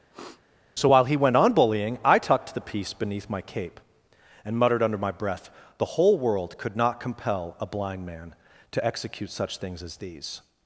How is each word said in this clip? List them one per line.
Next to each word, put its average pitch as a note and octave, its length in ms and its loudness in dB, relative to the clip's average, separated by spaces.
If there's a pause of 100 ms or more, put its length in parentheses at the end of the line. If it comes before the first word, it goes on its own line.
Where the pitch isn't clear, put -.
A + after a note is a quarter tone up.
(760)
So, C#3+ 100 2
while C3 200 8
he C#3+ 100 0
went C3+ 220 4
on A3 160 6
bullying, A2 500 2
I D#3+ 140 6
tucked - 400 0
the - 120 -6
piece G2+ 280 -6
beneath G2+ 340 -6
my G2 140 -6
cape, - 360 -10 (640)
and A2 140 -6
muttered A#2+ 240 4
under A2 160 0
my G2 140 -4
breath: F#2+ 400 -8 (260)
"The - 240 -2
whole G3 160 6
world G2+ 400 -2
could G#2 180 -8
not A#2 240 0
compel G2 640 -4
a G#2 60 -6
blind F#2+ 400 -6
man E2 260 -12 (380)
to - 120 -4
execute A2 460 -6
such - 300 -6
things F2+ 240 -10
as F2 160 -14
these." E2+ 420 -12 (260)